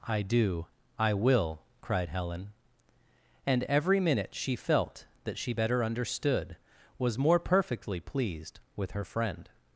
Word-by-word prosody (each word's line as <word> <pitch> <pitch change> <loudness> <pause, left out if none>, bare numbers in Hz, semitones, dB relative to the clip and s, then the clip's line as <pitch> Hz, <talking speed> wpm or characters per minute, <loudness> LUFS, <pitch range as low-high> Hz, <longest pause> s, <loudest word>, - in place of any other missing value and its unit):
"I 110 -2 +1
do, 100 -5 +1 0.3
I 110 -1 +3
will," 100 -8 +3 0.2
cried 90 -2 -1
Helen; 90 +3 -5 0.9
and 125 -2 +3
every 160 +9 +4
minute 165 -7 +1
she 130 -2 -1
felt - - 0 0.2
that - - -5
she 120 - -2
better 120 +1 +1
understood 115 - -1 0.4
was 120 -2 0
more 165 +5 +5
perfectly 125 - +1
pleased 90 - -4 0.2
with 95 -3 -4
her 100 -1 -3
friend. 100 -4 -4
110 Hz, 135 wpm, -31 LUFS, 90-130 Hz, 0.9 s, more